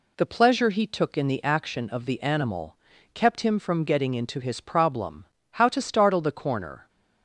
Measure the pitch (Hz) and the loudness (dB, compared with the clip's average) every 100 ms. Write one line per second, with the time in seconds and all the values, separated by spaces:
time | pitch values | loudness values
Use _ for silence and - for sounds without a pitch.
0 | _ - 165 - 240 240 233 190 220 - | _ -4 -4 4 4 6 2 0 -4 -2
1 | 170 - 139 131 139 151 - - 117 123 | -2 0 -2 0 0 0 -2 -8 -6 -6
2 | 120 127 139 151 127 90 80 _ _ - | -4 -4 -2 0 -2 -4 -8 _ _ -20
3 | _ - 233 - 226 214 - 170 156 147 | _ 0 0 2 -2 -2 -2 -2 0 0
4 | 131 123 120 143 123 117 - 170 160 120 | 0 -2 -4 -6 -6 -8 -2 0 2 0
5 | 92 76 - _ _ - 240 269 - 226 | -8 -10 -20 _ _ 2 2 2 -2 4
6 | 202 185 151 - 147 113 80 67 _ _ | 4 4 0 -2 -4 -4 -4 -14 _ _
7 | _ _ | _ _